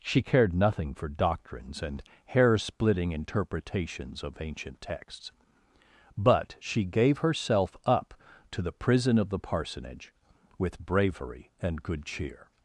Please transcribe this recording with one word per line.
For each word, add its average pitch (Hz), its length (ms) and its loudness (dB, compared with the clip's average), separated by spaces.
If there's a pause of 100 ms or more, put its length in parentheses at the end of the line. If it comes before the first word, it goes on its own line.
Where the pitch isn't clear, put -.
She - 200 2
cared 113 300 4
nothing 90 420 2
for 85 120 -8
doctrines 73 760 -4
and 71 180 -8 (240)
hair 123 320 6
splitting 92 540 0
interpretations 82 1120 -4
of 73 180 -10
ancient 76 400 -10
texts, - 500 -12 (840)
but 104 440 4
she - 240 -2
gave 110 360 2
herself 113 640 0
up - 300 0 (380)
to - 100 -6
the 87 100 -4
prison 123 460 2
of 98 120 2
the 95 100 -2
parsonage 65 760 -8 (460)
with 92 200 -2
bravery 85 720 -2 (120)
and 82 200 -2
good 76 220 -6
cheer. - 460 -10 (140)